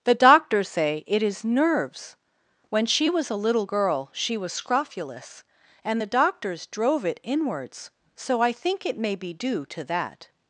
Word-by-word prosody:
"The 245 0 +5
doctors 255 - +8
say 155 -3 -2
it 210 +1 +1
is 210 +1 -2
nerves; 290 +8 0 0.5
when 215 +1 +1
she 305 +8 +3
was 325 -7 -1
a 215 - -2
little 220 +1 0
girl 195 -9 -1
she 230 -1 -2
was 180 -5 -6
scrofulous, 270 +3 -4 0.4
and 220 +1 -1
the 220 - -2
doctors 235 - 0
drove 265 +8 -1
it - - -2
inwards, 285 +3 -4 0.2
so 250 -3 -2
I 240 0 +4
think 360 +10 -4
it - - -3
may 215 -3 -2
be 180 -2 -9
due 240 - -4
to 160 -4 -10
that." 175 +3 -5
225 Hz, 170 wpm, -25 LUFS, 200-265 Hz, 0.5 s, doctors